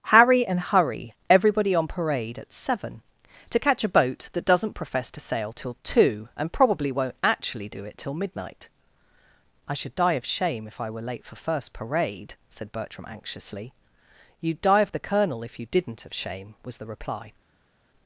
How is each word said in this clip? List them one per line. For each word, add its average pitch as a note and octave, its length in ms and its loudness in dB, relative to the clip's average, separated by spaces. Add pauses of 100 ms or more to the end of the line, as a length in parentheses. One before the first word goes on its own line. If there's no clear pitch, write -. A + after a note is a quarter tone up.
Harry A#3+ 400 8
and F#3 140 0
hurry A#2+ 540 2 (160)
everybody G3 440 6
on E3 140 2
parade C#3 520 -2
at - 140 -14
seven, A#2 480 -4 (480)
to A#3 100 2
catch C#4 240 2
a G#3+ 60 0
boat C3 440 2
that E3+ 120 -2
doesn't F3+ 280 4
profess - 380 -4
to - 80 -12
sail A2+ 340 -4
till - 300 -8
two, A#2 520 4
and D#3+ 180 -4
probably D#3 380 4
won't C3 320 -2
actually G#2+ 460 -2
do G2+ 160 -10
it - 120 -12
till - 160 -6
midnight." D#3+ 540 -8 (1000)
"I D3 80 -4
should - 180 -8
die F3+ 200 2
of C3 120 -2
shame B2+ 400 -2
if G#2+ 160 -12
I A2+ 80 -4
were A2+ 140 -8
late B2 200 -8
for - 120 -18
first D3+ 360 -4
parade," A2+ 600 -4 (160)
said - 220 -12
Bertram - 360 -10
anxiously. - 680 -12 (640)
"You'd E3 220 -4
die G3 200 4
of G3+ 100 0
the - 80 -6
Colonel, F3+ 440 -2
if - 160 -14
you A#2 80 -10
didn't E3+ 400 -2
of - 80 -12
shame," G2 400 -8 (100)
was B2+ 140 -8
the A2 80 -12
reply. A2 460 -10 (720)